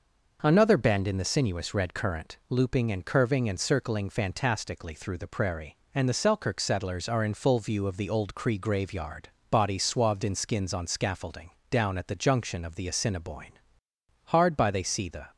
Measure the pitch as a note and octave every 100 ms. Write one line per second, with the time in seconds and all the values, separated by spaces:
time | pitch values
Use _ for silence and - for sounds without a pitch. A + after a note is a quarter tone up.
0 | _ _ _ _ D3+ F3+ A3 F3 A2+ G2+
1 | F#2+ F#2+ F2+ D#3 A#2+ E2+ - G#2 F2+ -
2 | G#2 D#2+ - - _ B2+ B2+ C3+ A#2 F#2+
3 | - C#3+ A#2+ C#3 A#2 F2+ - C#3 - G#2+
4 | G2 - G2 - C3 A2 - F2 E2 D#2
5 | - F2 - - G2+ E2 D2+ _ _ C#3+
6 | B2+ A#2+ G#3 G#3+ A2 - - G2+ F#2 F2+
7 | G2 A#2 G#2+ G#2 C#3+ B2 G#2 G#2 G2 F#2
8 | G2 A2 G2+ - C3 G#2 G#2+ G2+ G2 F#2
9 | D2+ D#2 - _ _ B2 G#2 G2 - C3
10 | A2 G2+ G#2+ F#2 - G#2+ F#2+ F#2 F2 -
11 | G#2 F2+ F2 E2+ D#2+ _ _ B2 G2+ F#2
12 | - G2 C#3+ C3 - F2+ E2 D#2+ F2+ -
13 | A#2+ F2+ E2 D2+ - _ _ _ _ _
14 | _ _ - E3 F3 D3 A2 G2 F2+ -
15 | F2+ D#2+ -